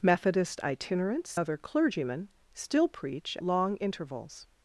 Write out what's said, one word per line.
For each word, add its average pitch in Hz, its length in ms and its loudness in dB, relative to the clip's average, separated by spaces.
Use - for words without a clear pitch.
Methodist 180 600 4
itinerants 185 760 -2
other 156 220 -2
clergymen 180 720 0
still - 340 2
preach - 560 -8
long 185 340 2
intervals. 139 720 -8